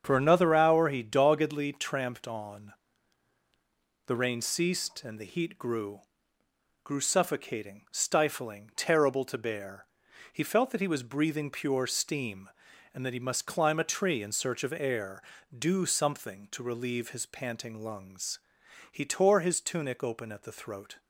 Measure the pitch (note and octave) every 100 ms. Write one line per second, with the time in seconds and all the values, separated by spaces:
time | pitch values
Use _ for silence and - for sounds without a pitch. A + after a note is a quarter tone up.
0 | - C3+ C#3+ F3 F3 D#3 D#3+ E3 D#3+ C3+
1 | A2 C#3 C#3+ D3+ D3+ D3 D3 C#3 - C#3
2 | B2 A#2 - A2+ G#2 G2+ G#2 - _ _
3 | _ _ _ _ _ _ _ _ _ _
4 | - A#2+ B2 A#2+ - - F3 F3 - -
5 | A#2 A2 G2+ F3 E3 - B2 A#2 G2+ G2+
6 | _ _ _ _ _ _ _ _ - C#3+
7 | - F#3+ F3 C#3 - A2+ G2+ G2+ _ -
8 | - D#3+ D3+ - A#2+ G2+ G#2+ - - D#3+
9 | C#3 C3 B2+ B2 A2+ G#2 G2 G2 - _
10 | _ - - - C#3+ G#3+ C4 G#3 F#3+ D3
11 | A#2+ C#3 D#3+ D3+ D3 - D3 C3 B2+ -
12 | - D3 A#2+ F#2+ F#2+ _ - - - C3+
13 | C3 B2 B2+ B2 - - D#3 D#3 D#3+ -
14 | F#3+ C3+ G#2 - C3 A#2+ C3 D#3+ C#3 A#2+
15 | G2 F#2+ - - _ B2 D#3 F#3+ E3+ -
16 | D3 C#3+ A#2 G2 G#2 - A#2+ A#2 B2 A#2+
17 | A#2 A#2+ - - B2+ A#2 A#2 A2 A2 G#2
18 | F#2+ F#2 - - _ _ _ - - -
19 | C#3 - F#3+ G#3 F3 - - E3+ C#3 B2
20 | B2+ A2+ A2+ G#2 - - - G2+ G2+ -